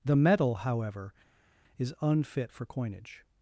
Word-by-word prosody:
The 145 +2 +4
metal, 145 - +6
however, 105 -3 -4 0.7
is 130 +1 -3
unfit 150 -5 0
for 125 - -11
coinage. 115 -5 -8
125 Hz, 125 wpm, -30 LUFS, 110-145 Hz, 0.7 s, metal